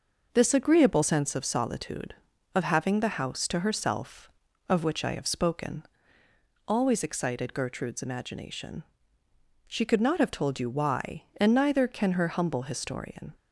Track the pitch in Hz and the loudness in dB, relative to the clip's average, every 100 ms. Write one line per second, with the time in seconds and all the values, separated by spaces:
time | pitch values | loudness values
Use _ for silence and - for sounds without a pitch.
0 | _ _ _ 233 233 277 285 330 247 151 | _ _ _ 2 4 4 6 6 8 6
1 | 151 156 143 135 - 127 117 - - - | 2 2 0 -4 -2 -2 -2 -6 -8 -8
2 | - - _ _ _ 185 160 160 190 208 | -10 -14 _ _ _ -2 2 0 2 0
3 | 214 - 131 131 - 175 202 214 - 107 | 0 -2 -6 -4 -2 -2 -2 -2 -2 -2
4 | - - - _ _ _ - 180 160 151 | -6 -16 -20 _ _ _ 0 2 2 -2
5 | 120 - - - 170 160 - 151 - _ | -4 -4 -6 0 0 0 -8 -10 -12 _
6 | _ _ _ _ _ _ - 220 262 226 | _ _ _ _ _ _ -2 0 2 2
7 | 156 - 131 123 127 - 127 - 123 113 | -2 -4 -4 -2 -4 -2 -4 -4 -6 -6
8 | 127 123 - - - - - - - _ | -6 -8 -8 -12 -10 -12 -10 -12 -14 _
9 | _ _ _ _ _ _ _ - 226 214 | _ _ _ _ _ _ _ -6 2 4
10 | 247 359 269 - 143 135 120 135 147 123 | 4 4 0 2 -2 0 -4 0 0 0
11 | - 156 _ - 214 247 294 277 254 - | -4 -10 _ 2 4 6 4 2 0 2
12 | 196 180 170 - 175 127 135 131 - - | 0 2 0 0 0 0 -4 -6 -6 -8
13 | - - 151 - _ | -8 -12 -16 -16 _